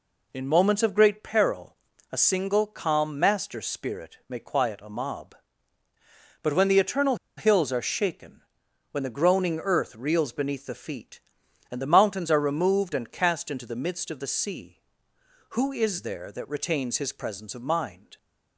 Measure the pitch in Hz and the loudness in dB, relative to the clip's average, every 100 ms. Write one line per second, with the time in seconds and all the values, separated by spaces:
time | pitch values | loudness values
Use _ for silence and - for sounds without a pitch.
0 | _ _ _ 131 135 160 196 202 220 185 | _ _ _ -8 2 4 4 2 0 6
1 | 214 208 - 226 165 92 87 _ _ _ | 4 4 -2 2 2 0 -10 _ _ _
2 | _ - - 185 190 202 208 - 160 151 | _ -2 0 0 2 0 0 -2 0 2
3 | 151 143 180 208 - 113 - - 131 95 | 2 2 2 2 -4 -8 -8 -6 -6 -6
4 | 82 - _ 123 - 143 123 101 104 107 | -10 -18 _ -10 -4 -2 0 -4 -10 -6
5 | 139 92 92 - _ _ _ _ _ _ | -6 -6 -12 -20 _ _ _ _ _ _
6 | _ - - _ 156 147 196 196 190 269 | _ -20 -20 _ -2 2 4 4 4 0
7 | 277 233 _ - 214 202 131 127 - - | 0 -2 _ -2 4 4 4 -2 -2 -2
8 | 196 - - - _ _ _ _ _ 147 | -2 -4 -20 -20 _ _ _ _ _ -4
9 | 135 117 170 190 185 160 196 175 120 110 | -4 2 4 4 0 -2 0 0 0 -6
10 | 135 165 139 - 139 139 - 117 - 135 | 0 0 0 -2 -4 -4 -8 -10 -8 -10
11 | - - _ _ _ _ _ 127 135 175 | -12 -20 _ _ _ _ _ -6 6 6
12 | 208 196 160 151 147 147 185 196 190 135 | 6 0 2 2 2 2 2 2 0 -4
13 | 117 - 180 165 - 135 120 120 160 180 | -4 -2 -2 -2 -6 -8 -6 -4 -4 -6
14 | - 139 135 - 214 160 87 _ _ _ | -10 -8 -6 -6 -6 -8 -12 _ _ _
15 | _ _ _ _ _ - 269 269 220 175 | _ _ _ _ _ -4 -4 0 -2 -2
16 | 110 92 90 104 120 143 - 151 127 - | -6 -8 -8 -10 -6 -6 -2 -2 -2 -4
17 | 139 - 120 95 104 123 127 165 120 90 | -6 -6 -8 -8 -12 -10 -2 -2 -2 -10
18 | 104 - _ _ _ | _ -20 _ _ _